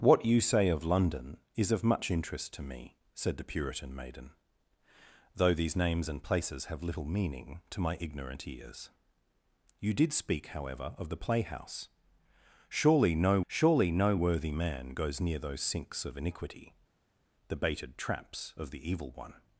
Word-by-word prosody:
'What - - +8
you 115 +1 +6
say 105 -4 +5
of 85 -3 +1
London 80 -5 +1 0.2
is 110 -1 +1
of 115 - +2
much 115 0 +3
interest 85 -3 -3
to - - -9
me,' 60 -3 -12 0.2
said - - -2
the - - -8
Puritan 65 -1 -5
maiden, 65 -1 -12 1.0
'though 90 -1 +5
these 80 -1 -1
names 85 -3 +1
and 75 -2 -7
places 65 - -1
have - - -8
little 85 -3 -4
meaning 85 -3 -4
to - - -8
my 85 -1 -1
ignorant 70 -5 -8
ears. - - -11 0.9
You 105 +1 0
did 155 +5 +4
speak, 75 - -1
however, 65 -3 -7
of - - -7
the - - -7
playhouse. 115 -7 -3 0.8
Surely 150 - +6
no 95 +4 +4
surely 155 - +5
no 100 +4 +4
worthy 85 -3 +1
man 75 -5 -3
goes 70 +1 -3
near 85 -4 -1
those 70 -3 -6
sinks - - -1
of - - -9
iniquity, 85 +5 -7 0.7
the - - -4
baited 65 - -3
traps - - -5
of 80 -3 -8
the 75 +4 -7
Evil 90 -7 -4
One? 65 - -13
85 Hz, 160 wpm, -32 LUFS, 70-95 Hz, 1.0 s, What